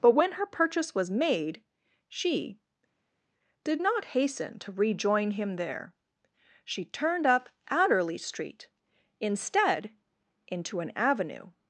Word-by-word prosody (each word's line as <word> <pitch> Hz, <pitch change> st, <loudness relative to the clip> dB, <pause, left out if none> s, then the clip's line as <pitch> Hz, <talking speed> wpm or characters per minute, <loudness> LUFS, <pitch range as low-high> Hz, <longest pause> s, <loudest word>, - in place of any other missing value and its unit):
But 240 Hz, -, +11 dB
when 320 Hz, +8 st, +4 dB
her 400 Hz, +3 st, -3 dB
purchase 330 Hz, -3 st, +1 dB
was 190 Hz, -1 st, 0 dB
made, 190 Hz, -, +1 dB, 0.5 s
she, 290 Hz, -, -2 dB, 1.1 s
did 310 Hz, +1 st, 0 dB
not 400 Hz, 0 st, 0 dB
hasten 265 Hz, -4 st, 0 dB
to 200 Hz, -, -10 dB
rejoin 210 Hz, +1 st, +2 dB
him 205 Hz, -3 st, -3 dB
there. 175 Hz, -1 st, -6 dB, 0.7 s
She -, -, -5 dB
turned 325 Hz, -1 st, 0 dB
up 250 Hz, 0 st, +5 dB, 0.2 s
Adderley 190 Hz, -, +3 dB
Street, -, -, -8 dB, 0.5 s
instead, 215 Hz, -, +1 dB, 0.6 s
into 175 Hz, 0 st, -5 dB
an 170 Hz, -, -6 dB
avenue. 245 Hz, -5 st, 0 dB
240 Hz, 120 wpm, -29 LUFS, 200-330 Hz, 1.1 s, But